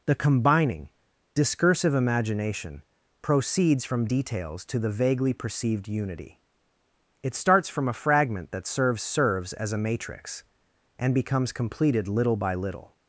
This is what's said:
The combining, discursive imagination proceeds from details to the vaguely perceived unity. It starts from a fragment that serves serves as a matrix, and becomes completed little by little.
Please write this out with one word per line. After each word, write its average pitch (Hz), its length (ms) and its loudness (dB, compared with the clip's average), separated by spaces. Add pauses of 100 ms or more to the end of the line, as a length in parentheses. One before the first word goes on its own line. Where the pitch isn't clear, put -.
The 143 80 4
combining, 135 720 2 (460)
discursive 170 580 2
imagination 107 880 -2 (380)
proceeds 147 640 2
from 120 240 -2
details 107 640 -4
to 127 100 -4
the 110 140 0
vaguely 127 420 2
perceived 110 560 -4
unity. 95 540 -6 (800)
It 131 100 -4
starts 190 340 4
from 135 220 -2
a 117 60 -2
fragment 135 560 2
that 92 160 -8
serves 127 340 0
serves 95 540 0
as 107 180 -4
a 107 80 -2
matrix, - 640 -6 (560)
and 127 160 0
becomes 131 380 0
completed 117 560 0
little 117 260 2
by 98 200 -2
little. 92 420 -8 (120)